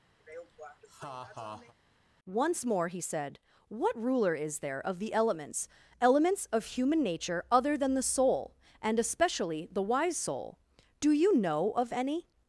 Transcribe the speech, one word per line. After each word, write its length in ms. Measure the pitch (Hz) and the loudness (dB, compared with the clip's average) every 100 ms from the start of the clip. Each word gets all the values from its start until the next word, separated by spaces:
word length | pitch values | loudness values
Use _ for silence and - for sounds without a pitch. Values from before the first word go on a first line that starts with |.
| _ _ 156 160 170 - 151 143 147 - 147 127 123 127 110 104 120 _ _ _ _ _ - | _ _ -18 -16 -16 -20 -20 -20 -20 -16 -14 -12 -12 -12 -12 -12 -16 _ _ _ _ _ -6
Once 380 | 202 311 339 | -2 0 -2
more, 240 | 240 196 170 | -2 0 -2
he 140 | 175 | -4
said, 380 | - 160 143 - _ _ _ | -6 -6 -6 -10 _ _ _
what 300 | 214 392 | -2 -2
ruler 400 | 240 233 262 196 | 0 0 2 2
is 240 | 147 151 147 | 0 -4 -6
there 260 | 147 135 | -6 -6
of 140 | 165 175 | -6 -4
the 140 | 220 | -2
elements 560 | 214 226 165 139 - - - _ _ | 0 0 0 -6 -10 -10 -14 _ _
elements 480 | 247 277 339 392 - | 6 6 4 0 -2
of 140 | 220 - | -4 -2
human 360 | - 254 320 | -2 0 2
nature 420 | 233 165 - 175 - | 0 -2 -4 -6 2
other 280 | 247 277 294 | 2 4 0
than 160 | 269 | 0
the 80 | 262 | 0
soul, 520 | 254 - 262 151 - _ _ _ | 0 2 2 2 -4 _ _ _
and 180 | 214 233 | 0 0
especially 680 | 226 - - - 185 156 175 | -2 0 0 2 -4 -4 -4
the 100 | 190 | -4
wise 340 | 196 254 349 320 | 0 0 0 -2
soul? 420 | - 127 65 - _ _ _ _ | -4 -6 -8 -16 _ _ _ _
Do 100 | 294 | 4
you 240 | 302 370 | 6 6
know 380 | 320 180 151 196 | 4 2 0 0
of 200 | - 240 | 0 -2
any? 360 | 240 262 320 - _ | -2 -2 -4 -6 _